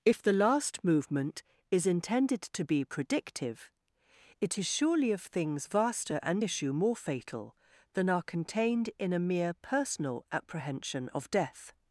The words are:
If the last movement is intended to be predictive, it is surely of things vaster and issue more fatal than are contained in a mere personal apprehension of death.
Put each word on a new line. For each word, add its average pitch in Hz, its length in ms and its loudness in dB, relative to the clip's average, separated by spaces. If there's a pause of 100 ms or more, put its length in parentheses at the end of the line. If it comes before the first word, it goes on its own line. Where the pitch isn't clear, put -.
If - 200 4
the 202 100 4
last 196 500 2
movement 147 600 2 (260)
is 185 160 2
intended 214 560 2 (120)
to 165 120 -4
be 143 180 2
predictive, - 880 -4 (680)
it - 180 -2
is 196 80 -2
surely 302 460 2
of 196 100 -2
things 151 460 -2
vaster 214 560 0
and 180 200 0
issue 175 360 -2
more 208 200 2
fatal 123 640 -6 (380)
than 185 120 2
are 180 140 2
contained 220 760 -2
in 180 160 0
a 175 40 0
mere 175 360 0
personal 151 760 -4
apprehension 135 840 -6
of 143 160 -6
death. - 420 -2 (180)